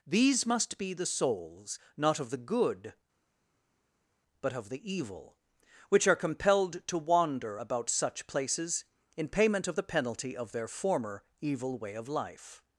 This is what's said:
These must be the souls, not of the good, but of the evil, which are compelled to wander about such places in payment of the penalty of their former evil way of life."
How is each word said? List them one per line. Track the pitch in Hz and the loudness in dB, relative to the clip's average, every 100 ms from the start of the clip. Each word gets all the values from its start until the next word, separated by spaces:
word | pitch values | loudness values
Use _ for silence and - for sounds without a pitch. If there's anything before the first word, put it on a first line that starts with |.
| - | 2
These | 190 262 269 | 6 6 4
must | 226 233 - - | 2 0 0 -4
be | 190 | -6
the | 175 | -4
souls, | 180 - 143 101 82 85 104 - - | -4 2 2 2 -4 -14 -14 -14 -14
not | - 151 156 | 0 2 2
of | 123 | -4
the | 127 | -6
good, | 123 233 170 92 104 - _ _ _ _ _ _ _ _ _ _ _ _ _ _ | -2 2 2 0 -10 -16 _ _ _ _ _ _ _ _ _ _ _ _ _ _
but | 131 | -6
of | 123 101 | -4 -8
the | 131 202 | -10 -6
evil, | 190 117 87 67 _ _ _ _ - - | -6 -6 -10 -16 _ _ _ _ -20 2
which | 202 196 | 4 6
are | 175 | 4
compelled | 170 151 196 196 185 170 - | 0 2 4 4 4 -4 -6
to | 170 | -4
wander | 151 170 165 131 117 | 4 4 4 0 -6
about | 104 117 123 117 | -8 -4 -2 0
such | - 135 - - | 0 -2 -4 -4
places | 143 135 - 170 - - _ _ - | -4 -2 -4 -2 -6 -6 _ _ -6
in | 156 | -2
payment | 185 220 202 180 | 4 4 4 -2
of | |
the | 165 | -4
penalty | 185 165 120 113 131 120 | 0 0 0 -4 -8 -6
of | 117 | -6
their | 120 113 | -6 -6
former | - 190 165 107 101 _ _ | -4 0 0 -2 -8 _ _
evil | 147 135 131 127 | -4 -2 -4 -6
way | 104 | -8
of | 107 117 | -8 -4
life." | 147 101 87 - - _ | -4 -4 -10 -20 -20 _